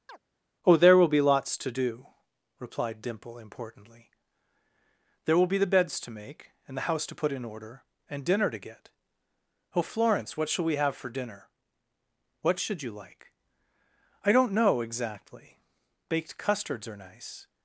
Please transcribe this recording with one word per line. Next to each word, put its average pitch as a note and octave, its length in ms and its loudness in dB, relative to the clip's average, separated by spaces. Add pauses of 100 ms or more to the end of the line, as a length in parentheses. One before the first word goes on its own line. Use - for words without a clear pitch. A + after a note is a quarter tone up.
(680)
"Oh, F3 100 10
there F3+ 200 10
will F3 120 6
be D3 140 4
lots C#3 340 2
to C3 140 -6
do," B2 380 -4 (500)
replied A#2 420 -6
Dimple, A#2 380 -10
importantly. A2+ 720 -14 (1120)
"There D#3+ 120 4
will F3+ 100 4
be F#3+ 100 -2
the G3 80 2
beds F3+ 360 2
to - 100 -12
make, G#2+ 400 -14 (160)
and C3+ 100 -10
the C3 60 -6
house D#3+ 240 -2
to - 80 -14
put C#3+ 180 -2
in B2+ 120 -6
order, A2 400 -12 (260)
and C#3+ 140 -8
dinner F#3 260 2
to A2 80 -8
get. - 320 -16 (840)
Oh, F3+ 60 2
Florence! G#3+ 560 -2
What D#3 140 -2
shall E3+ 140 -2
we D#3+ 120 0
have C#3+ 180 0
for - 140 -10
dinner? A#2 400 -8 (960)
What F3+ 160 2
should D#3+ 240 -6
you A#2 80 -6
like?" - 420 -16 (920)
"I G#3 100 4
don't B3 200 4
know, F#3+ 300 2
exactly; A#2 760 -8 (520)
baked D#3+ 280 -4
custards C#3+ 500 -2
are G#2+ 100 -10
nice." G2+ 500 -18 (180)